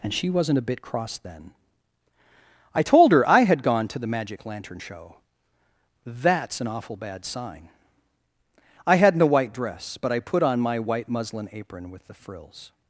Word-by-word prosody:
And 105 Hz, -1 st, -5 dB
she 180 Hz, -, -2 dB
wasn't 170 Hz, -5 st, 0 dB
a 130 Hz, -, -3 dB
bit 125 Hz, +1 st, -6 dB
cross 115 Hz, -1 st, -8 dB
then 80 Hz, -4 st, -19 dB, 1.2 s
I 155 Hz, -, +1 dB
told 310 Hz, -, +7 dB
her -, -, +5 dB
I 250 Hz, -, +7 dB
had 175 Hz, -, +2 dB
gone 115 Hz, -3 st, 0 dB
to -, -, -9 dB
the 115 Hz, -, -8 dB
magic 110 Hz, -3 st, -7 dB
lantern 105 Hz, -4 st, -13 dB
show. 90 Hz, -, -16 dB, 0.9 s
That's 135 Hz, +7 st, -1 dB
an 120 Hz, -, -5 dB
awful 115 Hz, 0 st, -10 dB
bad 95 Hz, -3 st, -13 dB
sign. 90 Hz, -, -11 dB, 1.2 s
I 180 Hz, +2 st, +6 dB
hadn't 185 Hz, -3 st, +5 dB
a -, -, +7 dB
white 135 Hz, -6 st, +1 dB
dress, 120 Hz, -3 st, -9 dB
but 130 Hz, -, -4 dB
I 120 Hz, -, -1 dB
put 175 Hz, +7 st, -3 dB
on 125 Hz, -6 st, +1 dB
my 120 Hz, -1 st, -2 dB
white 115 Hz, 0 st, -5 dB
muslin 110 Hz, -3 st, -7 dB
apron 90 Hz, -4 st, -15 dB
with 95 Hz, -, -21 dB
the -, -, -19 dB
frills." -, -, -19 dB
120 Hz, 180 wpm, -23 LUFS, 105-145 Hz, 1.2 s, told